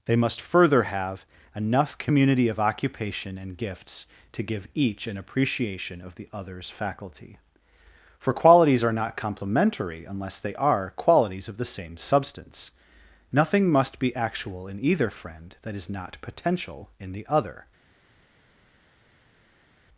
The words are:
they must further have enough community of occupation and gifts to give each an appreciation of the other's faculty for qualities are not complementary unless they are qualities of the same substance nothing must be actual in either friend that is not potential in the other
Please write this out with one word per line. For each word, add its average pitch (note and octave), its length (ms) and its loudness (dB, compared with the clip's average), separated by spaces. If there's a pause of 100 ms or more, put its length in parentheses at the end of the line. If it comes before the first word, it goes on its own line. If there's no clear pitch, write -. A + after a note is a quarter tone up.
they A#2 80 4
must A#2 260 2
further D3 420 6
have F#2+ 420 -6 (300)
enough A#2 420 0
community C3+ 500 4
of G#2+ 120 -2
occupation G#2 800 -4
and F#2+ 220 -12
gifts - 480 -8 (280)
to - 100 -6
give G2+ 320 -6
each A#2 320 0
an G2+ 100 -6
appreciation G2 840 -4
of F2+ 160 -16
the - 160 -14
other's F#2 380 -10
faculty G2 680 -10 (800)
for C3 120 2
qualities D#3+ 520 8
are A#2 80 4
not A2 240 -4
complementary G2+ 920 -2
unless G2 320 -8
they G2+ 160 -8
are A2 420 0
qualities G#2+ 520 2
of G#2 100 -12
the A#2+ 80 -2
same E2+ 320 -8
substance - 720 -2 (600)
nothing F3 400 2
must C3+ 260 2
be B2+ 160 -2
actual G2 540 -6
in G2 100 -10
either C3+ 320 0
friend E2 540 -16
that A2 100 -10
is G2 160 -8
not F#2+ 320 -8
potential B2 680 -6 (100)
in F#2+ 120 -10
the G2+ 160 -10
other C3+ 380 -4 (2250)